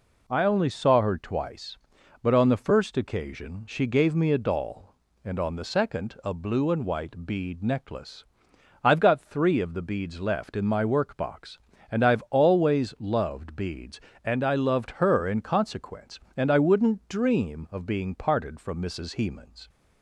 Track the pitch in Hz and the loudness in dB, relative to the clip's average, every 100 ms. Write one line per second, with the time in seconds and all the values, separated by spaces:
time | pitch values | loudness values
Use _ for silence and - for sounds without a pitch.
0 | _ _ _ 127 196 202 156 - 139 127 | _ _ _ 0 2 2 0 2 4 6
1 | 107 92 - 85 69 - - - _ _ | 4 -2 -4 -6 -6 -12 -18 -18 _ _
2 | _ _ 117 123 127 120 - 214 196 - | _ _ 2 6 6 4 2 2 2 -4
3 | - 101 71 69 73 92 110 - 131 123 | -4 -6 -6 -12 -12 -12 -12 -4 0 2
4 | 160 160 160 143 107 80 58 - - _ | 2 2 2 2 0 -2 -4 -12 -20 _
5 | _ _ 107 90 82 82 82 185 220 85 | _ _ -8 -4 -4 -4 -4 -2 -2 -4
6 | 104 - 101 87 95 120 147 170 98 80 | -8 -8 -8 -6 -2 0 0 -2 -2 -4
7 | 80 87 85 101 90 87 107 135 - 65 | -6 -12 -6 -4 -4 -4 -4 -4 -6 -14
8 | - - _ _ _ _ _ _ 123 156 | -14 -20 _ _ _ _ _ _ 2 6
9 | 202 151 _ 143 170 143 87 87 87 101 | 6 4 _ 0 2 2 0 -4 -4 -4
10 | 92 85 98 80 60 104 101 107 110 139 | -4 -4 -4 -4 -4 -2 0 0 2 0
11 | 139 - 71 - - - _ _ - 113 | -2 -6 -8 -8 -20 -20 _ _ -6 2
12 | 120 117 - 135 156 185 160 147 123 - | 4 2 2 4 4 4 4 2 -2 -6
13 | 101 113 92 71 78 78 95 67 62 - | -2 -2 -2 -6 -12 -6 -6 -6 -14 -18
14 | - _ - 127 135 139 131 131 113 - | -20 _ -4 -2 0 0 0 0 -4 -2
15 | 185 123 87 110 - 185 220 - - - | 2 2 0 -2 0 -2 -2 -8 -12 -18
16 | - - _ - 135 147 151 202 226 208 | -18 -20 _ -4 2 4 4 4 4 0
17 | _ 196 254 220 87 76 80 98 87 101 | _ -2 2 2 0 -6 -8 -8 -4 -2
18 | 92 90 - 143 73 76 - 85 90 - | -2 -4 0 0 -2 -12 -8 -6 -6 -6
19 | 78 - 104 65 - - - _ _ _ | -10 -4 -4 -6 -18 -20 -20 _ _ _